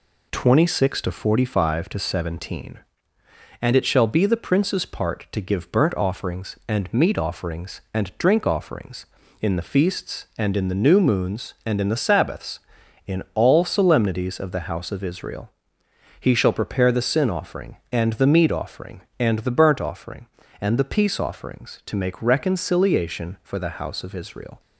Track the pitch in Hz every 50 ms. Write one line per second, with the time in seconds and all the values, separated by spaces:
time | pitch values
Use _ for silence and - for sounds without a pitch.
0 | _ _ _ _ _ _ - - - 127 127 151 170 170 - - 135 139 - -
1 | - 92 - - - 107 107 120 131 123 - 98 85 80 78 82 85 - - 101
2 | - - - 90 82 82 82 82 - - 87 - - - - - _ _ _ _
3 | _ _ _ _ _ _ _ _ - _ - _ - 120 120 131 - - - 131
4 | 117 107 - 160 190 202 226 226 - - - 196 208 - - 185 - - - -
5 | 95 85 - - - _ - 113 92 - 104 87 - _ - 110 139 170 - -
6 | - 92 90 - - 90 87 90 92 - - _ _ - 107 104 95 - - 120
7 | 160 196 202 - 80 80 82 - - 87 80 82 87 95 - - _ _ - 110
8 | 101 - - _ - 180 208 220 - 104 82 73 - - - 50 - - - -
9 | - _ _ _ _ _ _ _ - 104 95 87 87 - - 139 156 185 - -
10 | - - - - - _ _ - 107 101 95 101 95 92 92 95 107 143 180 208
11 | 190 139 104 92 90 92 98 117 - - - _ _ 113 107 101 98 98 110 117
12 | - - 202 190 - - - - - - - - _ _ - - _ _ _ _
13 | _ - 92 92 - _ _ 110 113 127 135 165 - - - - 190 180 160 127
14 | 107 95 87 92 90 92 - - - 92 92 90 82 - 85 82 85 - 101 92
15 | 98 90 90 - - - - - - - _ _ _ _ _ _ _ _ _ _
16 | _ _ - - - 131 123 - - 120 104 - 104 - - - 123 127 120 123
17 | 117 - - 160 147 117 90 76 82 - - 73 58 57 - - _ _ - 120
18 | 113 113 113 - 135 139 151 170 165 - 90 80 - - - - - - - 90
19 | - _ _ _ 120 117 113 110 110 127 123 151 160 156 143 - 85 73 - -
20 | - - - - 120 _ _ _ - _ _ - 101 104 113 120 139 - - -
21 | 208 202 - - 87 60 98 - - 57 - - 120 - - - _ - - 101
22 | 95 92 - - 113 117 127 - - 185 190 180 - - 180 175 190 196 165 104
23 | 85 82 - - 85 85 95 _ _ - - 95 87 82 80 - 80 78 - -
24 | - 92 - 92 82 - - - 50 - - - _ _ _